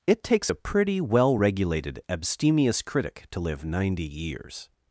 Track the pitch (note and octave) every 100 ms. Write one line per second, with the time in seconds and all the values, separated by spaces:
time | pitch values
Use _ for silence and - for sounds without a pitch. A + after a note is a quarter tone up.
0 | - A#3 - A3 - E3+ - G3+ G3+ F#3+
1 | C3+ A#2+ C3 A#2+ G2+ G2 F2+ D#2+ C#2 C2
2 | - E2+ D#2+ - D3+ D#3 C3 A2 - C#3+
3 | D2+ - - - E2+ C#2+ D#2 F2 F#2+ F2
4 | D#2 D2 E2 C#2+ - - - _ _